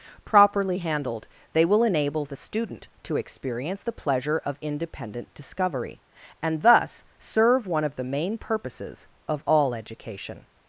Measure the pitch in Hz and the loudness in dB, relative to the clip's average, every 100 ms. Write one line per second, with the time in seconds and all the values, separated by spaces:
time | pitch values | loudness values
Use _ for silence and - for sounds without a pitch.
0 | - - - 208 202 202 190 180 165 151 | -20 -20 4 8 8 6 -2 -2 0 -2
1 | 139 113 - - _ 160 170 208 233 165 | -2 -6 -8 -20 _ 2 4 4 4 2
2 | 143 151 143 135 - 220 233 117 - _ | 0 -2 -4 -6 -4 -4 -4 -10 -16 _
3 | - 147 - - 135 120 147 196 - - | -4 -2 -2 -6 -4 -4 -4 -4 -6 -4
4 | - 131 131 156 - 139 151 147 165 - | -2 0 0 -2 -4 -6 -6 -4 -6 -8
5 | 117 117 - - - - 185 143 107 - | -8 -8 -10 -10 -8 -4 -4 -2 -6 -10
6 | _ - - - 165 160 208 220 - - | _ -20 -20 -6 -4 2 6 6 4 -8
7 | - _ - 220 233 254 202 160 151 - | -12 _ -2 2 4 2 0 -2 -2 -4
8 | 127 139 180 226 - 220 127 - 90 - | -4 -2 -2 -6 -4 -4 -4 -6 -8 -10
9 | - _ - 147 - 156 139 117 110 110 | -14 _ -6 -4 2 2 2 -2 -10 -12
10 | - 98 - 90 - _ | -10 -10 -10 -12 -16 _